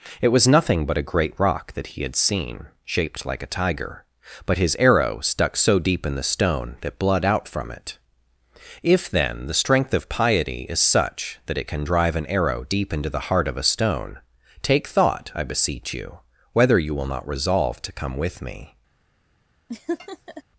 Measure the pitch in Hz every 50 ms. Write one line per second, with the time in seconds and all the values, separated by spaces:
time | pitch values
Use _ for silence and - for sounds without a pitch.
0 | - - - - - 120 117 127 127 127 135 160 165 - 104 82 76 71 71 76
1 | 73 - - 85 80 - - - 95 98 - - - - - - - - - -
2 | 69 65 127 - - - 104 95 73 60 57 53 - - _ _ _ - - -
3 | 82 73 - - - 67 65 - - - - 90 92 90 80 69 - - - -
4 | _ _ _ _ _ - - - - - 92 85 95 80 - - 127 127 113 80
5 | 65 57 53 55 - - - - 82 69 - - - 113 104 92 78 92 92 78
6 | - 78 69 67 62 - - - 101 92 78 65 60 58 58 - - 73 - _
7 | 95 98 95 90 80 98 107 - - - - - 58 58 57 - _ - - _
8 | _ _ _ _ _ _ _ _ _ _ _ - - - - - - 165 180 180
9 | - - - 85 71 60 58 58 62 71 - - - - 131 131 131 - - 85
10 | - _ - - 117 120 110 87 76 69 64 60 64 - 82 - - - - 113
11 | 71 - - - - - - - _ - 73 67 65 - 78 76 73 73 87 85
12 | 85 85 78 82 76 65 92 98 87 71 62 60 - - - 101 98 - - 76
13 | 71 76 67 71 - - 95 90 78 71 62 67 67 - - - 113 107 82 62
14 | 50 50 50 - _ _ _ _ _ _ _ - - - 135 147 - - - 196
15 | 180 - - - - - - - 73 64 64 - - - 71 62 - - - 60
16 | 50 - - - _ _ _ _ _ _ _ 113 127 127 120 92 78 76 76 71
17 | 69 67 67 62 - - 73 67 - 92 92 95 73 62 62 - - - - -
18 | 69 67 65 69 80 90 - - - 60 50 50 - - _ _ _ _ _ _
19 | _ _ _ _ _ _ _ _ _ _ _ _ _ _ 233 - _ - 339 -
20 | - - 381 _ _ - - 302 _ _ _